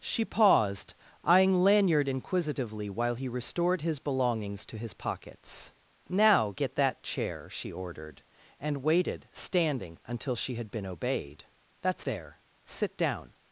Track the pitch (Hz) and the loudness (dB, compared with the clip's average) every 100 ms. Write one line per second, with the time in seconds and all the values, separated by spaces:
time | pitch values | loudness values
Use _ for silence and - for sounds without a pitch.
0 | - - 220 - 214 147 104 101 - - | -4 -2 -2 4 6 6 4 -2 -10 -20
1 | - - - 185 190 185 185 208 196 151 | -20 -6 4 6 6 6 6 6 6 4
2 | 139 131 - 185 151 143 117 107 104 98 | 2 -2 0 -2 0 -2 -2 -4 -4 0
3 | 120 120 131 123 - - 175 180 160 143 | 0 0 -2 -4 -4 0 0 2 0 -2
4 | 147 131 123 113 101 101 - 110 110 - | -2 2 2 0 -2 -6 -8 -8 -8 -6
5 | - 95 - - - - - _ _ _ | -6 -6 -10 -16 -16 -16 -16 _ _ _
6 | - 180 214 165 107 101 135 - 135 - | -4 2 4 4 2 -2 -2 2 0 0
7 | - - 107 80 82 - 110 85 90 80 | -8 -2 -2 -4 -10 -10 -8 -6 -6 -6
8 | 78 - _ _ - _ 143 143 135 170 | -10 -12 _ _ -20 _ -4 -2 2 2
9 | 143 82 - - - 180 160 135 87 85 | 2 -4 -10 -14 -2 0 2 -2 -6 -12
10 | - 120 - 120 - 117 110 110 95 87 | -8 -6 -2 -4 -4 -6 -4 -4 -4 -4
11 | 127 127 71 73 - _ _ _ 185 180 | -2 -2 -4 -14 -20 _ _ _ -4 -2
12 | - 101 76 - _ _ - - 196 - | -6 -6 -8 -18 _ _ -18 -6 -6 -2
13 | 160 98 64 _ _ | -2 -2 -10 _ _